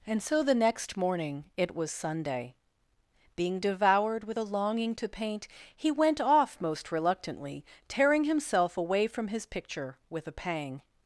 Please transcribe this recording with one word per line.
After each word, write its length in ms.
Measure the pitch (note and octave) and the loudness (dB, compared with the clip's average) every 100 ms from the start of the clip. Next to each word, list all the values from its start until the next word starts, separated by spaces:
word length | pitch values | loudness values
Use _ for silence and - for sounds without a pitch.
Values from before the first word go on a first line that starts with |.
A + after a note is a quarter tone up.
And 160 | - A3 | -2 -4
so 220 | - D4+ | 0 2
the 120 | C#4 | 4
next 420 | B3 A3+ A#3 - G3 | 4 4 2 -8 -2
morning 480 | F#3 F3+ D3+ C#3+ D3+ - | 0 0 -2 -6 -8 -2
it 180 | F3+ | -2
was 160 | E3+ D#3 | 0 -4
Sunday 640 | - D#3+ D#3+ D3+ B2+ B2 _ _ _ _ _ _ _ _ | -4 -4 -4 -2 -4 -6 _ _ _ _ _ _ _ _
being 240 | - F3 F#3 | -4 -2 0
devoured 680 | G3+ F#3+ G3+ G3 G#3+ A3+ | -2 2 4 4 2 -4
with 140 | G#3+ A3+ | -6 -6
a 60 | |
longing 520 | G#3+ G3+ G3+ A3+ A3+ | -4 -2 0 0 -2
to 120 | A3 G#3+ | -4 -6
paint, 400 | - G#3+ G#3+ - - - | -4 -6 -6 -10 -20 -20
he 160 | _ D#4 | _ 0
went 280 | D4 D#4 D#4 | 4 2 4
off 420 | B3 D4+ C#4 - | 4 6 4 -2
most 300 | E3 D#3 - | -4 -4 -4
reluctantly, 760 | D#3+ E3 F#3 - - C#3+ C#3+ - - _ | 0 2 0 -4 -8 -10 -10 -14 -20 _
tearing 360 | - C#4+ D4+ | 2 4 4
himself 540 | D4 D#4 - F#3 F3 - | 2 0 2 2 2 0
away 300 | E3+ G3 A3 | 0 2 0
from 200 | - G#3+ | -2 -4
his 180 | A3 | -6
picture 540 | - F#3+ - - C3 C3 _ | -6 -10 -8 -8 -8 -10 _
with 180 | D#3+ D#3 | -10 -8
a 40 | |
pang. 500 | C#3+ F3+ D#3+ C#3+ C3+ _ _ | -8 -6 -4 -6 -12 _ _